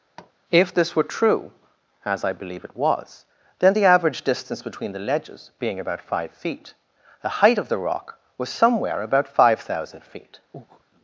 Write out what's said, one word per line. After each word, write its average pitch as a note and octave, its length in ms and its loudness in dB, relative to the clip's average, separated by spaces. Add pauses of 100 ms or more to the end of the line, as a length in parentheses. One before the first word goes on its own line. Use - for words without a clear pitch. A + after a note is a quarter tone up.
(520)
If F3+ 220 4
this E3+ 220 0
were D3+ 80 4
true, - 480 0 (540)
as G2+ 180 -4
I G2 80 0
believe F2+ 320 -10
it - 120 -16
was, - 500 -4 (340)
then F#3+ 140 6
the G3+ 100 2
average E3+ 380 4
distance - 400 -2
between G#2+ 320 -8
the F#2+ 120 -8
ledges - 440 -6 (100)
being G#2+ 180 -4
about F2 220 -6
five E2+ 320 -6
feet, - 400 -10 (500)
the G#2+ 220 -2
height A3+ 140 6
of C#3+ 100 -6
the A2 100 0
rock - 400 -6 (200)
was B2+ 100 -6
somewhere B2 540 0
about C3+ 260 0
five A#2 320 4
thousand D#2+ 440 -8
feet. - 360 -18 (640)